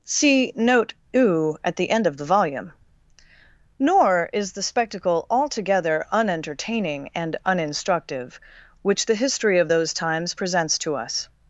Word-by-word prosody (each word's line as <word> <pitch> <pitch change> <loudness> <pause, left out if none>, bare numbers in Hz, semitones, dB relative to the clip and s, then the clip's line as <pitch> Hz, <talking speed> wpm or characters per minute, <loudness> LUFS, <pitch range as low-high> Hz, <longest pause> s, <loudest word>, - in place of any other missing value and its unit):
See 270 -5 +4
note 230 0 +3 0.2
U, 165 -11 +2
at 175 -2 -2
the 180 +1 -2
end 220 -3 +3
of 145 -4 -3
the 145 - -9
volume 195 +6 0 1.0
Nor 275 - +3
is 200 -3 -3
the 195 - -8
spectacle 190 -7 -1
altogether 195 - 0
unentertaining 175 - -3
and 165 -2 -4
uninstructive, 160 -6 -2 0.4
which 200 0 +1
the 225 0 0
history 220 -8 +2
of 170 -2 +2
those 165 -1 +1
times 165 +1 -2
presents 175 -5 0
to 155 -3 -3
us. - - -4
185 Hz, 135 wpm, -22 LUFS, 165-225 Hz, 1.0 s, See